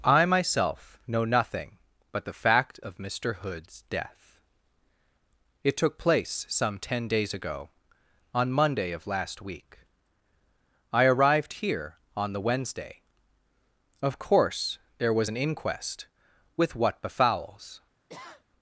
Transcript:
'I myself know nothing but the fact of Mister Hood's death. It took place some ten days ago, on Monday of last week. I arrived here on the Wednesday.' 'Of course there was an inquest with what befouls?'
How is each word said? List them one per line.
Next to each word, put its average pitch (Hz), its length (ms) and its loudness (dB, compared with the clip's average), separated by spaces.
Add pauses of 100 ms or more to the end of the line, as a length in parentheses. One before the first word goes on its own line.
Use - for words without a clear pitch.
'I 147 220 6
myself 175 800 0
know 113 200 0
nothing 113 520 -2 (340)
but 101 140 -4
the 95 80 -8
fact 117 460 2
of 98 180 -12
Mister 98 360 -6
Hood's 85 540 -10
death. - 540 -8 (1200)
It 139 140 2
took 156 220 0
place - 500 0
some 104 300 -2
ten 120 280 -4
days 107 280 0
ago, 76 340 -8 (640)
on 127 180 0
Monday 127 420 0
of 85 120 -10
last 95 380 -6
week. - 340 -12 (1120)
I 117 120 4
arrived 139 500 4
here 87 440 -6 (200)
on 101 160 -4
the 101 80 -4
Wednesday.' 120 600 -4 (1000)
'Of 139 160 -2
course - 600 2 (180)
there 113 160 0
was 110 160 2
an 107 80 -4
inquest - 720 -6 (480)
with 165 220 2
what 113 240 2
befouls?' 104 800 0 (800)